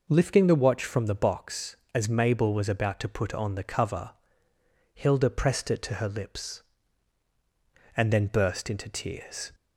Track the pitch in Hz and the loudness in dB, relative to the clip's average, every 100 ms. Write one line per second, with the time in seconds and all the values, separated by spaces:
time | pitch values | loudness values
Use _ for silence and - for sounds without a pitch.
0 | _ 156 170 202 185 156 131 127 - 127 | _ 2 4 4 6 6 4 2 -2 -2
1 | 110 101 110 78 - - - - _ 123 | 0 0 0 0 -10 -12 -12 -16 _ -4
2 | 107 113 120 117 107 104 104 98 101 - | 0 2 2 2 2 2 -2 -2 -2 -4
3 | - - 107 - 104 95 - - 113 92 | -8 -6 -6 -4 -4 -4 -4 -2 -2 -2
4 | - _ _ _ _ _ _ _ _ - | -10 _ _ _ _ _ _ _ _ -4
5 | 143 139 127 - 139 123 - 117 - 101 | 0 4 2 2 -2 -2 -4 -4 -4 -6
6 | 107 104 95 - - - _ _ _ _ | -6 -6 -10 -12 -12 -14 _ _ _ _
7 | _ _ _ _ _ _ _ _ _ - | _ _ _ _ _ _ _ _ _ 0
8 | 110 107 101 110 95 - - 104 - - | 2 4 4 2 2 0 -6 -8 -8 -10
9 | 82 - - - - - _ | -8 -10 -12 -14 -14 -16 _